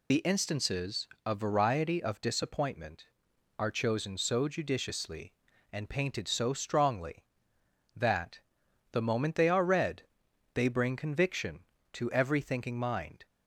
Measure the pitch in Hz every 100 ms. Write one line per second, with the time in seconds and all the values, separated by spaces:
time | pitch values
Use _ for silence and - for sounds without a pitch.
0 | _ 135 170 196 - 151 - 92 92 -
1 | - - 110 104 107 104 107 139 160 170
2 | - 104 117 - - - 143 80 80 -
3 | - _ _ _ _ - 107 - 117 110
4 | 101 95 - 120 147 156 143 127 - -
5 | - 85 87 _ _ _ _ 101 104 139
6 | 139 120 92 - 117 139 - 156 143 107
7 | 82 - _ _ _ _ _ _ _ -
8 | 117 92 85 - _ _ _ _ _ 120
9 | 113 113 147 165 165 185 180 185 110 95
10 | _ _ _ _ _ - 127 123 123 131
11 | 156 147 185 - 95 78 _ _ _ -
12 | 120 127 131 147 - 127 123 120 120 113
13 | 78 - - _